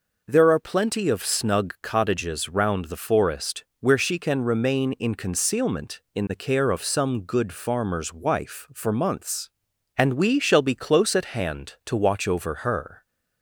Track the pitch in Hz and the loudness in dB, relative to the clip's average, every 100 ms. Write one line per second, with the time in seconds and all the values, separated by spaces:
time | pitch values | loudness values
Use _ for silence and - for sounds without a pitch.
0 | _ _ - 147 160 160 - 185 220 220 | _ _ 2 6 6 4 2 -2 0 0
1 | 185 104 - - 113 101 95 - - 113 | 0 0 -2 -2 2 2 0 -8 -2 0
2 | 107 90 85 78 - 90 104 98 82 87 | 2 0 -2 -6 -2 0 2 0 -4 -10
3 | - 110 92 73 - - _ _ 120 135 | 2 4 4 0 -8 -10 _ _ 2 4
4 | - 175 - 139 120 113 127 135 131 - | 2 -2 -2 -2 0 0 0 0 -2 -2
5 | 117 107 95 87 - 220 247 85 73 - | -4 -2 -4 -2 -2 0 -2 -4 -8 -16
6 | _ - 101 95 - 135 135 90 - - | _ -4 -4 -4 0 0 2 0 -2 -2
7 | 135 120 92 123 107 - - 120 104 85 | 0 -2 0 0 0 -6 -4 -2 -2 -2
8 | 76 80 143 113 73 - - - 113 107 | -6 -6 -2 -2 -4 -14 -18 -6 -2 0
9 | 180 110 - - - _ _ _ _ - | 0 -4 -6 -10 -10 _ _ _ _ 0
10 | 135 127 202 277 - 156 135 123 - 151 | 2 2 2 2 4 4 4 -4 2 4
11 | 214 190 - 120 87 71 69 - - 117 | 4 0 -2 -4 -4 -6 -12 -18 -6 0
12 | 98 98 - 90 82 76 123 95 - - | 2 2 -2 -2 -2 -4 -4 -4 -6 -20
13 | _ _ _ _ | _ _ _ _